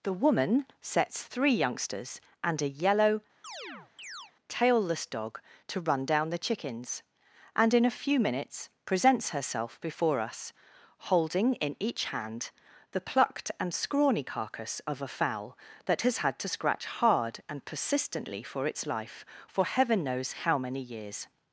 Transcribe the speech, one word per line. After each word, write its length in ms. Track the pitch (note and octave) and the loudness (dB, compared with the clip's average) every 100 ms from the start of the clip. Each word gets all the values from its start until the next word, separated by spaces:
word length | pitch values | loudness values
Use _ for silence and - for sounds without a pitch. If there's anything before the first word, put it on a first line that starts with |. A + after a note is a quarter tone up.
The 100 | G3+ | -4
woman 520 | F#3 C#4 F#3 C#3 B3+ - _ | 2 4 4 4 2 0 _
sets 400 | - F3 - - | -2 0 0 -6
three 320 | - B3 C#4 | -8 0 2
youngsters 640 | A3 C3 C3 - G2 B2 - - _ | 4 2 0 -6 -6 -8 -14 -18 _
and 160 | E3+ D#3 | -2 0
a 100 | D3 | -2
yellow, 520 | C#3 F3+ G#3 G#3+ G#3+ _ _ - F5+ G#4+ A#3 - - - - - _ - | 0 2 4 4 2 _ _ -16 -14 -12 -14 -18 -20 -18 -16 -18 _ -12
tailless 600 | - B3 A#3+ F#3 D#3+ - | 2 4 4 2 -2 -4
dog 340 | A#2+ A2 - - - - | -6 -6 -8 -20 -20 -8
to 120 | F#3+ | -4
run 240 | E3 C3+ | 0 0
down 240 | C3+ D3+ D#3+ | 2 2 2
the 80 | E3+ | -4
chickens, 640 | - A3 C#3 A#2 B2 - _ _ _ - - | -2 -4 -4 -8 -8 -12 _ _ _ -20 -6
and 180 | - A3+ | 2 6
in 100 | A#3+ | 6
a 140 | A#3+ - | 4 2
few 220 | - C#4+ | 0 2
minutes 500 | E3+ B2 - - - _ | 2 0 -6 -12 -14 _
presents 460 | - F#3 B3+ C4+ - | -2 4 6 4 0
herself 500 | C#3 - B2 A#2 - | -4 -4 -4 -4 -6
before 380 | E3 - E3 C3+ | -8 0 2 2
us, 340 | A2+ - - _ - - - _ - | -2 -6 -14 _ -20 -20 -20 _ 2
holding 460 | F3+ D#3+ F3+ A#3+ | 2 4 2 2
in 200 | B3 D3 - | 2 -2 -2
each 260 | A3+ - | -4 -4
hand 460 | - B2+ A2 A2+ - _ _ - _ | -4 -4 -6 -8 -10 _ _ -20 _
the 100 | F#3+ | -8
plucked 500 | - C4 B3+ - - - | 0 2 2 0 -10 -4
and 140 | F3+ | -4
scrawny 500 | - - C#4 C#4+ G3 | -4 -2 2 4 2
carcass 580 | C3 - G#2+ - A2 - | -2 -6 -6 -8 -8 -8
of 200 | - C3+ | -6 -4
a 60 | C3+ | -6
fowl 500 | - C#3+ G#2+ G#2+ - - - - | 0 0 0 -6 -14 -20 -10 -2
that 160 | E3+ | 0
has 160 | A#3+ - | 0 0
had 180 | D3 - | -2 -2
to 100 | F#3+ | -8
scratch 360 | - D3+ - | -2 -2 -2
hard 560 | - - A#3+ D#3 A#2 - - | -6 2 4 4 0 -6 -10
and 160 | D3 | -10
persistently 800 | - D3+ - C#4 - D3 - G2 | -8 -8 0 0 0 -6 -6 -8
for 240 | - C#3 C#3+ | -6 -4 -4
its 180 | - | -4
life 400 | D3+ A#2 A2 - - - - | -4 -4 -4 -14 -18 -20 -4
for 180 | - | 0
heaven 380 | F3+ - B3 G#3+ | 2 2 4 2
knows 300 | C#3+ B2+ C3 | 2 -2 -2
how 260 | - E3+ C#3+ | -2 2 2
many 220 | B2+ C3+ | 0 -6
years. 460 | B2 A2+ G#2 G2+ - _ _ | -6 -10 -8 -10 -14 _ _